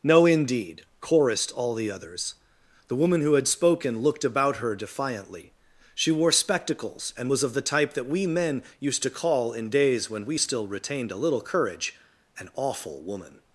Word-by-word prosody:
"No, 160 +3 +8
indeed," 125 - +1
chorused - - +3
all 120 -1 -3
the 110 -1 -3
others. 95 - -7 0.5
The - - -4
woman 170 +4 +3
who 150 0 +4
had 135 -1 +3
spoken 140 -6 +2
looked 150 +3 +1
about 140 -1 +2
her 110 -2 -3
defiantly. 115 0 -8 0.4
She 160 - +2
wore 160 +1 +3
spectacles - - +1
and 125 +3 -4
was 135 0 +2
of 140 -4 -1
the 140 - -1
type 145 0 +1
that 125 - -5
we 180 +6 -1
men 160 -6 -1 0.2
used 140 -3 -1
to 135 - 0
call, 125 -8 0
in 115 -1 -7
days 135 -4 +3
when 105 -2 -8
we 155 +5 -4
still 110 -7 0
retained 115 +4 -6
a - - -8
little - - 0
courage, - - -2 0.4
an - - -13
Awful - - -6
Woman. 100 -3 -12
135 Hz, 180 wpm, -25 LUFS, 115-150 Hz, 0.5 s, No